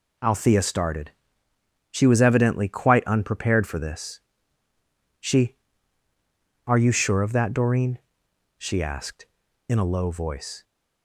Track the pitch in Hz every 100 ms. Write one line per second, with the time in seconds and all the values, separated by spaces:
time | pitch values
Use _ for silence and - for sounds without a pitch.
0 | _ _ 120 107 123 101 - 98 85 78
1 | 73 _ _ _ _ _ _ _ _ -
2 | 131 117 123 120 117 - 101 - 131 123
3 | - 110 - 107 117 113 101 82 78 78
4 | - - _ _ _ _ _ _ _ _
5 | _ _ - 135 120 _ _ _ _ _
6 | _ _ _ _ _ _ - 120 120 113
7 | - 98 104 120 113 131 120 127 127 127
8 | _ _ _ _ _ _ - 95 76 69
9 | - - - _ _ _ - 117 90 90
10 | 90 85 82 71 - - _ _ _ _